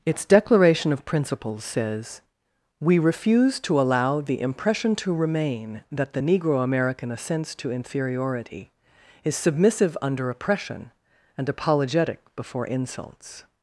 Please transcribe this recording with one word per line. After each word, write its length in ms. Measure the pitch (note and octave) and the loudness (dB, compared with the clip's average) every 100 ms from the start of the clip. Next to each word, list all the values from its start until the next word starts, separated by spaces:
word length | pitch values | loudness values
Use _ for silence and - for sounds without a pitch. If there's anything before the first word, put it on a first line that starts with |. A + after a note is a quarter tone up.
Its 220 | - D3+ | -2 -4
declaration 640 | - G3+ - G#3+ F3 D#3+ D#3 | 6 6 8 6 6 6 0
of 140 | C#3 | -2
principles 580 | - D#3 C#3 C3+ A2+ G#2+ | -2 -2 -2 -6 -6 -8
says: 580 | - - A2 G#2+ A2+ - _ _ _ _ _ _ | -6 -4 -2 -4 -8 -16 _ _ _ _ _ _
We 180 | D3+ F3 | 2 4
refuse 600 | D#3+ E3 A3 A#3 C4 C4 | 4 2 2 4 4 0
to 180 | - D3 | 0 2
allow 400 | C3 B2+ C3 D3 | 4 2 2 0
the 220 | C#3+ C3 | -2 -2
impression 540 | B2+ C3 G#3+ A3 A3+ G#3 | -2 -2 -2 0 0 0
to 160 | F#3+ | -2
remain 720 | E3 D#3+ D#3+ D3+ A#2 A2 A2 _ | -2 0 0 -2 -4 -8 -12 _
that 220 | C3 C3+ | -4 -4
the 80 | C#3 | -2
Negro 440 | C#3+ F#3+ E3 C3+ | 2 2 2 0
American 480 | B2+ C3 B2+ C3 B2 | 0 0 0 -2 -8
assents 420 | A#2 - D#3+ D#3 - | -8 -4 -4 -4 -8
to 160 | C3 | -6
inferiority, 1000 | B2 A#2+ C#3 C3 B2+ C3 B2 A2+ F#2 - _ _ _ _ _ | -6 -6 -4 -4 -2 -2 -4 -8 -14 -16 _ _ _ _ _
is 100 | D#3 | -4
submissive 640 | D3 F3 D3 G3+ - F#3 D3+ | 0 0 4 2 4 0 0
under 300 | C#3 C3+ B2+ | -4 -2 -4
oppression 600 | A#2+ - G3+ - G2+ A#2+ _ _ _ _ - | -4 -2 -2 -4 -12 -14 _ _ _ _ -6
and 120 | C3+ | -6
apologetic 720 | C#3 D#3+ D3 C3+ D#3+ D#3+ G2+ _ - | -2 0 2 2 0 0 -4 _ -14
before 280 | - B2+ A#2+ | -8 -6 -4
insults. 800 | C3 C3 - - - - - - _ | -4 -4 -8 -14 -18 -20 -20 -20 _